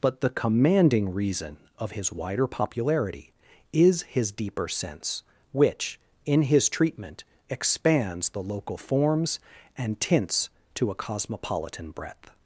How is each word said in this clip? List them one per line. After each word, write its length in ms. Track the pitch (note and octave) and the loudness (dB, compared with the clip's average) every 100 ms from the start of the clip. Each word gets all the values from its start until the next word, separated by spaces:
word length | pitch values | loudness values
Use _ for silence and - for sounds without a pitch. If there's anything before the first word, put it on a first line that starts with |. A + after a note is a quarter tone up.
But 200 | C3+ B2+ | 0 0
the 100 | C3 | -2
commanding 800 | - A#2 A2+ C#3+ G3 E3 A#2 G2 | 0 2 4 6 6 6 4 0
reason 440 | F#2 G2+ F2+ D#2 D2 _ _ | -2 -2 -4 -8 -12 _ _
of 140 | A2 | -8
his 200 | G#2+ G2 | -6 -8
wider 360 | E2+ E2+ G#2 C3 | -6 -6 -2 -2
popularity 840 | - G#2+ - B2 D#3 G2+ - - _ _ _ _ | -2 -4 -2 -2 0 -2 -6 -16 _ _ _ _
is 300 | D3+ F3+ F3 | 6 6 4
his 300 | - C3 G#2+ | -2 -2 -2
deeper 360 | - G2+ - E2+ | -4 -6 -4 -6
sense, 560 | - E2+ D2 - - _ _ _ | -6 -8 -8 -8 -8 _ _ _
which, 480 | C3+ C3+ - - - _ _ | 4 4 4 -10 -10 _ _
in 180 | - C#3+ | 0 2
his 260 | C3+ C#3+ - | 4 4 4
treatment, 540 | - D#3+ - F2 - - _ _ | 2 0 0 -14 -14 -20 _ _
expands 800 | A#2+ - - D#3+ D#3 G2+ F2 - | -4 -2 2 2 2 0 -4 -6
the 120 | G#2 | -6
local 360 | F#2 G2+ - F#2 | -6 -8 -8 -10
forms 640 | - C3+ D3 D#3 D#3+ - - - _ - | -2 2 2 2 -2 -6 -12 -20 _ -6
and 220 | A#2 G#2+ | -6 -4
tints 500 | - D#3+ F#2 - - _ _ | 2 2 2 -4 -4 _ _
to 140 | - A2 | -4 -4
a 60 | |
cosmopolitan 960 | F#2+ - G#2 - G#2+ - F2+ D#2+ - D#2+ | -2 -8 -6 -6 -8 -6 -6 -6 -10 -12
breadth. 400 | D#2 D#2 - - _ | -12 -12 -14 -20 _